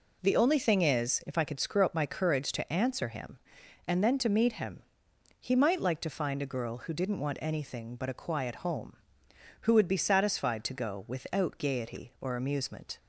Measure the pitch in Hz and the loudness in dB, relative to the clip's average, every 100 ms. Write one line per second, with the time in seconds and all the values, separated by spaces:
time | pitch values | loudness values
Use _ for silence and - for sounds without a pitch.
0 | _ _ 185 - 247 294 - 196 160 123 | _ _ 2 4 4 4 4 4 4 2
1 | 120 - - 165 151 139 - 202 196 165 | 0 -2 -2 -2 -2 -4 -2 2 2 2
2 | 147 - 180 139 139 - - 165 254 - | -4 0 2 2 0 -6 -4 0 0 -2
3 | 117 - - 127 _ - - - - 180 | -6 -6 -12 -14 _ -20 -20 -12 -2 2
4 | 214 269 226 208 240 - 113 - _ _ | 2 2 2 4 2 0 -8 -8 _ _
5 | _ _ _ _ - 254 294 359 196 165 | _ _ _ _ 0 4 4 4 0 -2
6 | 160 - 147 139 139 131 120 120 - 156 | -4 -4 -2 -2 -2 -2 -2 -4 -6 -2
7 | 185 208 143 - 156 156 147 120 113 120 | -2 -2 -2 -2 -2 -2 -4 -8 -8 -6
8 | 127 127 - 156 127 - 180 139 - - | -6 -6 -4 -2 -2 -4 -4 -4 -6 -16
9 | _ _ _ - - - - 226 175 190 | _ _ _ -20 -20 -2 6 6 6 0
10 | - 196 202 - 127 110 - 127 113 98 | 2 2 2 0 -2 -2 -6 -4 -4 -6
11 | 113 131 - 202 185 - 143 127 113 - | -6 -8 -4 -2 -2 -2 -2 -2 -4 -8
12 | 120 _ 135 123 135 143 - - - - | -12 _ -4 -2 0 -2 -4 -10 -12 -14